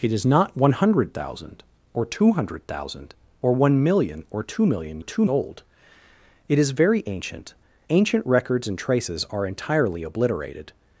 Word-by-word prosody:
It 120 - 0
is 110 0 -2
not 150 +6 +3
one 140 +2 +5
hundred 195 +10 +2
thousand, - - -11 0.3
or 115 -1 -2
two 210 - +4
hundred 85 - -5
thousand, - - -10 0.3
or 125 - +4
one 140 +1 +4
million 100 - +1
or 105 - -4
two 220 - -1
million 80 - -3
two 215 - -1
old; 140 - -3 0.8
it 145 - +2
is 145 -2 +3
very 185 - +3
ancient, 95 -4 -9 0.4
ancient 210 +6 +3
records 125 -2 +1
and 95 -3 -5
traces 90 - -2
are 100 -1 -3
entirely 95 - -2
obliterated. 115 +9 -4
125 Hz, 160 wpm, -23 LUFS, 100-155 Hz, 0.8 s, one